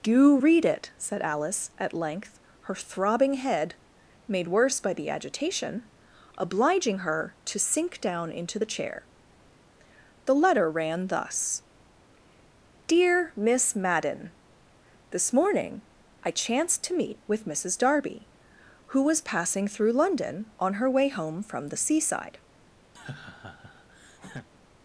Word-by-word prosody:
"Do 275 +6 +8
read 315 +5 +6
it!" - - -1
said 205 0 -5
Alice 150 +2 -2
at - - -4
length, 165 +4 -7 0.2
her 195 - -7
throbbing 220 +10 +1
head, 265 -1 -2 0.5
made 185 -5 -2
worse 245 +9 +3
by - - -2
the - - -7
agitation, 325 +7 -5 0.5
obliging 225 - +1
her 160 -3 -4
to 205 - -4
sink 315 - +1
down 170 -7 -4
into 170 +6 -7
the 220 0 -2
chair. 220 - -7 1.2
The 265 - +5
letter 335 - +4
ran 165 +3 -3
thus: - - -2 1.2
"DEAR 355 0 +4
Miss 240 +4 +3
MADDEN, 175 -7 -2 0.8
This - - +1
morning 350 +11 +1 0.4
I - - -2
chanced 305 +9 +1
to 365 - -2
meet 215 -7 -4
with 215 -1 -3
Missus 180 +4 -2
Darby, 275 +3 0 0.6
who 270 0 +1
was 315 +2 +3
passing 195 - -1
through 215 +2 +1
London 280 - 0
on 190 +1 0
her 255 +5 +1
way 270 +1 +4
home 165 -4 -6
from 180 -8 -9
the 155 - -9
seaside. 315 0 0
220 Hz, 125 wpm, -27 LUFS, 185-285 Hz, 1.2 s, Do